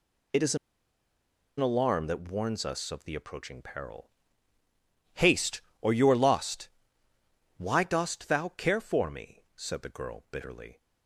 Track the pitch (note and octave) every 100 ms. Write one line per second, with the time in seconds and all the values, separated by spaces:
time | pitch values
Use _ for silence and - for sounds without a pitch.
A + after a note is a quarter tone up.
0 | _ _ _ C#3+ D3+ D3 _ _ _ _
1 | _ _ _ _ _ - C3 A#2+ B2+ F2+
2 | D#2+ E2+ F2 G2 A2+ G#2+ C#2 C2 - D2+
3 | - D2+ - D2 - B1+ - D2 C2 G#1+
4 | - _ _ _ _ _ _ _ _ _
5 | _ - F#3 A#2 - - _ _ G#2+ A#2
6 | C3+ A#2+ C3+ G#2 - - - _ _ _
7 | _ _ _ _ _ _ F2+ C#3+ F3+ E3
8 | E3+ - - D3 E3+ - E3+ G#3+ - D#3+
9 | E2 C#2 G#1 - _ - - C#2 C2 -
10 | B1 A1 _ C2+ C2 A#1 A1+ - _ _